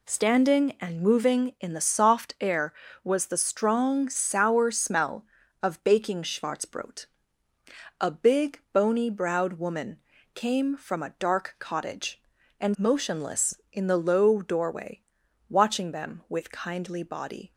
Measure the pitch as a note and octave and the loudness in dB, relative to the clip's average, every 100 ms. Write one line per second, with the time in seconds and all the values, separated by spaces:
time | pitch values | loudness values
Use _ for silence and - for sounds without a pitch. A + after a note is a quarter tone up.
0 | - - G#3+ B3 C4 C#4+ C#4+ - F3 E3 | -8 0 2 4 4 4 2 -4 -10 0
1 | F#3 A#3 B3+ B3 B3+ _ F3+ D#3+ - - | 4 4 4 2 -2 _ -8 -4 -2 2
2 | G#3+ A#3 - - G3 E3 D3+ - - - | 4 4 -2 -6 -2 -2 -4 -8 -20 -12
3 | F3+ F#3 - F3 - - G#3+ A3+ C4 C#4 | -2 -2 -2 -4 -4 -2 0 2 2 0
4 | C4 - - G3 G#3+ A#3 A#3 A3+ - F3 | -2 -4 -2 2 2 4 2 -2 0 0
5 | D3+ A2 _ _ _ _ F#3+ E3 F#3 G#3+ | 0 -4 _ _ _ _ -4 0 4 4
6 | A3 F3+ D#3+ - D3+ C#3+ - - - - | 4 -6 -6 -6 -6 -8 -8 -8 -10 -14
7 | - _ _ _ _ _ _ - - _ | -20 _ _ _ _ _ _ -20 -20 _
8 | F3+ D#3 A3+ C#4 D4 - _ G3 G#3 A#3 | -4 4 4 4 0 -6 _ 2 2 2
9 | A#3 G3+ F3+ F3+ F#3 E3+ F3 E3 C#3 E3 | -2 -2 -2 0 -2 -2 -6 -6 -8 -14
10 | _ _ _ - A#3+ B3+ C#4 C#4 - F3 | _ _ _ -8 -2 0 -2 -4 -6 -6
11 | D3 _ F3+ F#3+ - - - D#3+ - - | -6 _ 0 0 -2 -16 -6 -6 -6 -8
12 | - - _ _ _ _ G#3 G3+ G#3+ C#4+ | -10 -12 _ _ _ _ -2 0 2 2
13 | - E3 C#3+ - - - _ G#3 F#3+ F3+ | -2 -6 -6 -4 -4 -6 _ -4 0 2
14 | E3 F#3 G#3 G#3+ F3 E3+ E3 - - - | 2 4 4 4 0 -2 -2 -6 -12 -16
15 | _ _ _ _ _ F3+ G#3+ - F3+ D#3 | _ _ _ _ _ 4 4 2 -6 -8
16 | D#3 E3 _ E3 - - F3 F3+ F3+ F3 | -10 -12 _ -6 -6 -10 -8 -6 -6 -8
17 | E3 D#3+ C#3 - G3 | -8 -8 -8 -10 -14